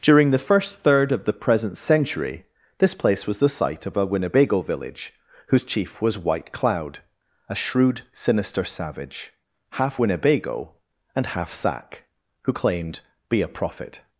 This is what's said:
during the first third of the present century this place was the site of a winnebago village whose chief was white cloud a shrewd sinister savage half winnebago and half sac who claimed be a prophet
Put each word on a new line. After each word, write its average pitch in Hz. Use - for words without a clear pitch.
during 147
the 131
first -
third 139
of 110
the 104
present 107
century 78
this 190
place 101
was 104
the 143
site 78
of 92
a 98
winnebago 95
village 69
whose 131
chief -
was 107
white 82
cloud 85
a 104
shrewd 127
sinister 104
savage 73
half 131
winnebago 92
and 131
half 87
sac -
who -
claimed 87
be 113
a 82
prophet -